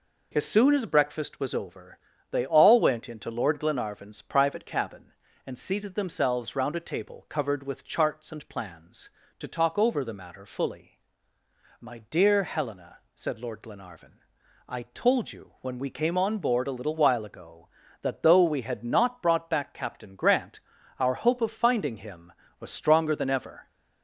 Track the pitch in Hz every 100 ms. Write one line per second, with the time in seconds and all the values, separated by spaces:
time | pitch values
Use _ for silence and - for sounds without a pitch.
0 | _ _ _ 151 - 214 269 285 214 151
1 | 143 - 147 - 131 123 95 92 92 -
2 | _ _ _ 127 131 160 185 240 165 117
3 | - 113 120 113 135 151 156 139 110 104
4 | 104 107 - 139 139 - - 147 98 -
5 | - _ _ _ - 127 - 202 202 185
6 | 190 - 135 123 113 135 135 165 - 139
7 | 104 98 _ 156 139 143 131 131 - -
8 | 156 - - 151 - 135 101 82 85 -
9 | - _ _ _ 139 165 165 208 226 165
10 | 113 101 90 95 98 - 156 87 90 _
11 | _ _ _ _ _ _ _ _ 113 120
12 | 110 160 202 208 170 160 127 95 82 -
13 | _ - 147 110 117 107 113 101 92 82
14 | 69 _ _ _ _ _ - 127 120 -
15 | 240 262 160 95 82 _ 131 123 135 -
16 | 160 180 196 214 147 120 131 127 131 160
17 | 143 120 104 98 82 82 - _ _ _
18 | 135 120 160 185 170 147 113 117 117 151
19 | 240 - 170 165 165 151 139 - 127 -
20 | 101 95 185 165 95 - _ _ _ _
21 | 127 127 233 247 220 - 240 247 151 107
22 | 104 87 87 _ _ _ 110 - - 160
23 | 156 147 135 135 - - - _ _ _